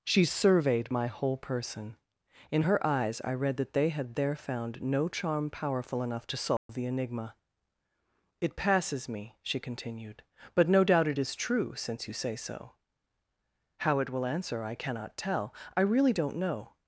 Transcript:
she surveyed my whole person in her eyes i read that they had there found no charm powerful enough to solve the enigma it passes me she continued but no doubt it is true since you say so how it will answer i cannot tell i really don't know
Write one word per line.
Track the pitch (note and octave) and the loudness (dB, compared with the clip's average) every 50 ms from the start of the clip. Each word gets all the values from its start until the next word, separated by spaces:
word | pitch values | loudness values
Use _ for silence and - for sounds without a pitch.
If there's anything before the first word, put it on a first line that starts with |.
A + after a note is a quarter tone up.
| _ | _
she | - - G3+ F3 | 2 4 4 4
surveyed | D3 - - - G3 F#3+ F3 D3 C#3 B2 A#2 A#2 - | 4 2 4 6 6 6 6 6 4 2 2 0 0
my | B2+ A#2+ A#2+ B2 | -2 0 0 -2
whole | A#2 - C#3 C3+ C3+ | -2 -2 -2 -2 -2
person | C3 - - C3 B2 A#2+ - - G#2+ G#2+ G#2+ A#2+ _ _ _ _ _ _ _ _ - - - | -2 -4 -4 -4 -4 -4 -6 -10 -10 -10 -10 -12 _ _ _ _ _ _ _ _ -20 -10 -2
in | - D#3 | 0 2
her | D#3 E3+ G#3 - - | 4 4 2 2 2
eyes | D3+ C#3+ C3 A#2 G#2+ A2+ - - | 2 2 2 0 0 -2 -4 -4
i | - | -4
read | C3 B2+ C#3 C#3 C3 | -2 0 0 0 0
that | C3+ C3 - | 0 -2 0
they | - C#3 D3 E3 | 2 2 2 2
had | D3+ D3+ C3 A#2+ A2+ | 0 -2 -6 -4 -2
there | C#3+ C#3 C#3+ D3 | 0 0 0 -2
found | - - - B2+ A#2+ A#2 A#2 A2 F#2 | -4 -4 -4 -4 -2 -2 -4 -6 -4
no | - C3 C3+ C3+ D3+ C#3+ | -2 0 2 2 0 0
charm | - - - E3 D3+ D3+ D3+ D3 | -2 -4 -2 -2 -2 0 -2 -4
powerful | - - D#3+ C#3+ C3+ B2+ A#2+ - - B2 | -6 -4 -4 -2 -2 -2 -4 -4 -4 -4
enough | B2+ A#2+ A#2 A#2 - | -2 -2 -4 -6 -6
to | - - B2+ | -8 -8 -6
solve | - - C3+ A2+ _ - A2+ | 0 0 0 0 _ -6 -6
the | B2 B2 | -4 -4
enigma | B2 B2+ C3 C3 A#2 A#2+ A#2 A2+ A2+ - _ _ _ _ _ _ _ _ _ _ _ _ _ _ _ _ _ _ _ _ _ | -2 -2 -2 -2 -2 -4 -6 -6 -8 -14 _ _ _ _ _ _ _ _ _ _ _ _ _ _ _ _ _ _ _ _ _
it | F3 E3 - | -4 -4 -4
passes | - - G3+ G3 F#3 - - D3 C3 - - | 0 2 4 4 4 4 0 -6 -6 -4 -6
me | A2+ G#2 G#2 A2+ _ _ | -8 -8 -8 -12 _ _
she | _ - - - | _ -6 -4 -4
continued | - C3 A#2+ - - A#2+ A2+ A2+ A2+ G#2+ G#2+ - _ _ _ _ - - _ | -4 -6 -8 -8 -8 -8 -8 -8 -12 -12 -14 -16 _ _ _ _ -20 -2 _
but | F#3 E3+ D#3+ | 4 6 8
no | F#3+ G3 F#3+ | 8 6 8
doubt | F3+ F#3 E3+ D#3+ D3+ | 8 6 6 6 4
it | C#3 | 2
is | C#3 C3+ - - | 0 0 -2 -2
true | - - - A#3+ A#3+ D#3 - B2+ | -8 -2 0 0 0 0 -2 -4
since | - - - A2+ A2+ - | -8 -6 -6 -6 -6 -6
you | - G#2+ | -8 -8
say | - - B2 A2 | -4 -4 -4 -4
so | - - - - - - B2+ _ _ _ _ _ _ _ _ _ _ _ _ _ _ _ _ _ _ _ _ _ | -6 -8 -10 -10 -10 -12 -16 _ _ _ _ _ _ _ _ _ _ _ _ _ _ _ _ _ _ _ _ _
how | _ - D#3+ D3 C#3 | _ 0 2 2 2
it | C3+ B2 | 0 -2
will | B2+ C3 B2+ | -2 -2 -2
answer | B2+ C#3 F3+ F3+ - - A2+ A2+ | -2 -2 -4 -4 -4 -6 -4 -4
i | A2 A#2 | -6 -6
cannot | - - C#3 B2 A2 G#2+ - _ | -6 -6 -6 -6 -6 -8 -10 _
tell | - - G3 F#3+ C3 G2+ A2+ - - - - - | -8 -4 -2 -2 -2 -2 -4 -8 -16 -18 -6 0
i | F#3 | 0
really | G3 G3 A3 C4 C#4 C4+ | 2 4 4 4 4 4
don't | G#3 F3 D3+ C#3 - | 4 2 0 0 -2
know | D#3+ F#3 F#3 C#3+ G#2+ G2+ - _ _ _ | -2 -2 -2 -2 -4 -8 -12 _ _ _